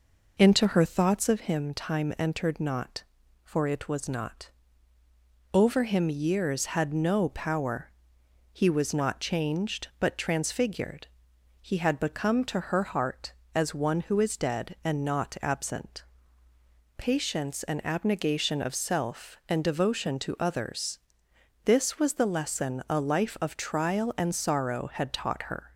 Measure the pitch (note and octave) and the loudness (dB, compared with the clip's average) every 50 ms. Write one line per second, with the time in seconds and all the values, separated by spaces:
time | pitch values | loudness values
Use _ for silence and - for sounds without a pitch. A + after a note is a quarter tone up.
0 | _ _ _ _ _ _ _ - G3 G3 G3+ - G#3+ G3+ - F3+ E3 - - - | _ _ _ _ _ _ _ 8 10 10 10 8 4 4 6 4 4 4 4 2
1 | F3+ F#3 G3+ - - - A3+ G#3+ - - E3 D3+ C#3+ C#3+ C#3+ - - - D#3+ D#3 | 4 4 4 2 2 2 2 2 2 -2 0 0 -2 -4 -6 -6 -4 -2 0 0
2 | D3+ D3+ - - D#3+ D#3+ D#3 - - E3 D3+ - D#3 D3 C3+ B2 - - - - | 0 0 0 0 0 0 0 0 -2 -2 0 0 -2 -2 -2 -2 -4 -6 -10 -16
3 | - _ _ _ _ _ - _ _ - - D#3+ D3+ C#3+ D3 C#3+ - - D3 C#3 | -16 _ _ _ _ _ -20 _ _ -4 0 0 2 2 0 -4 -4 -4 -4 -4
4 | - - C3 A#2+ A2 A2+ - - - - _ _ _ _ _ _ _ _ _ _ | -4 -4 -4 -4 -6 -8 -10 -14 -20 -20 _ _ _ _ _ _ _ _ _ _
5 | _ _ _ _ _ _ _ _ _ _ - F#3 G#3 A#3+ - C4 A#3+ A3 G3+ F#3 | _ _ _ _ _ _ _ _ _ _ 4 4 6 6 4 0 0 2 2 2
6 | E3+ D#3+ D3 C#3+ D3+ D#3+ F#3 G3+ F#3 D3 C3+ B2+ - - - F3 D#3 C#3+ D3+ D#3 | 2 2 0 0 0 0 0 2 0 -2 -2 -2 -4 -2 0 -2 0 0 0 0
7 | D#3 E3+ G3 G#3+ F#3+ D3 - - - D#3 D#3 D#3 C#3 B2 A#2 B2 - - - _ | 2 2 2 2 0 0 -2 -6 -4 -2 -2 -2 -2 -2 -4 -4 -8 -14 -20 _
8 | _ _ _ _ _ _ _ _ _ _ _ - G3 F3+ D3+ D3 C#3+ - - D3 | _ _ _ _ _ _ _ _ _ _ _ 2 4 4 4 4 0 0 0 0
9 | C#3 C3 - - - - F#3 E3 D#3 D3+ D3+ E3+ G3+ G#3+ - - - - _ _ | 0 -2 -2 -4 -6 -2 -2 0 0 0 0 -2 -2 -4 -6 -8 -10 -14 _ _
10 | F#3+ F3 - - - - E3 D#3+ D#3 - - - B3 A3+ - - - - - - | -2 -2 0 -2 -2 0 0 0 0 -2 0 0 -2 -2 -2 -6 -6 -8 -8 -16
11 | - - - - _ _ _ _ _ _ _ _ - - G3 F3 E3+ E3 D3+ C#3 | -18 -20 -20 -20 _ _ _ _ _ _ _ _ -6 -4 -2 2 2 0 0 2
12 | D#3 D3+ - - - G#3+ A3+ B3 B3+ - - F#3 - - - F#3 G3 - - D3+ | -2 -4 -2 -2 0 0 2 2 0 0 -4 -6 -2 0 -2 -2 -2 -2 -2 -2
13 | B2+ C3 - - - - - - - _ - D#3+ D#3+ D3+ - C#3+ D3 D3+ D#3 E3+ | -2 -2 -4 -10 -16 -18 -18 -18 -20 _ 0 0 0 0 -2 -2 0 0 0 0
14 | E3 - G3+ G3+ G#3+ G#3+ - - - C3 A#2+ A#2 A#2 - - - - D#3+ D#3 D3 | 0 0 2 2 2 0 0 -2 -2 -2 -2 -2 -6 -8 -12 -6 -2 -2 -2 0
15 | C#3+ C#3+ C#3+ C#3+ - - - - - - C#3 - - - B2+ - - - - - | 0 0 -2 -2 -2 -4 -8 -6 -2 -2 -2 -2 -4 -6 -6 -8 -8 -10 -16 -20
16 | - - - - _ _ _ _ - - _ _ _ _ _ _ _ _ _ - | -20 -20 -20 -20 _ _ _ _ -20 -20 _ _ _ _ _ _ _ _ _ -6
17 | - B3 B3+ C#4 - - - D#3+ C#3+ C#3 C#3+ - - - D#3 D3+ - D#3 D#3+ E3+ | -2 -2 0 0 -2 -4 -4 -4 -6 -6 -8 -8 -6 -4 -6 -4 -4 -4 -4 0
18 | - G#3+ G#3 F#3 - D#3 D3+ D3+ - - D3+ D3 B2+ B2+ C3 - - - F#3 D#3+ | 0 0 0 2 0 0 0 0 -2 -2 -2 -2 -2 -2 -4 -4 -2 -2 0 0
19 | B2+ A2+ - - - - - - _ - F3 D#3+ D#3 E3+ D3+ D#3+ F#3 G#3+ A#3 - | 0 -2 -6 -10 -18 -20 -20 -20 _ -2 0 0 2 0 2 2 2 2 2 0
20 | - E3 C3+ C3+ - - - - - F3 E3+ B2+ A2 - - - - - - _ | -2 -4 -4 -4 -4 -6 -4 -2 -2 -2 -2 -2 -6 -6 -6 -8 -8 -8 -8 _
21 | _ _ _ _ _ _ _ _ _ _ _ _ _ - A3 C4+ - - - - | _ _ _ _ _ _ _ _ _ _ _ _ _ 4 4 4 4 -2 -2 -2
22 | D4+ C#4+ - - A#3+ G#3 F3+ D#3+ D3+ - - - D3+ C3 B2+ B2+ - - D3+ D3+ | -2 -2 2 0 0 2 2 -2 -2 -4 -4 -4 -2 -4 -4 -6 -4 -2 -2 0
23 | C#3 C#3 D3 E3+ G#3+ A3 - - E3 D3+ - - - - - D#3 D#3+ E3+ F#3+ G#3 | 2 2 2 2 0 -2 -2 -6 -6 -6 -4 -8 -8 -4 -2 0 0 0 0 0
24 | A3 A#3 - - F3 F3 E3+ - - - D3+ C#3+ C3 B2 A#2+ B2 C3 C3+ - - | -2 -2 -2 0 -2 0 0 -2 0 0 0 0 0 -2 -2 -4 -6 -8 -4 -6
25 | C#3+ C3+ - - - A#2 - - - - - G1+ - - - | -4 -4 -4 -4 -4 -4 -4 -4 -6 -8 -8 -10 -10 -14 -20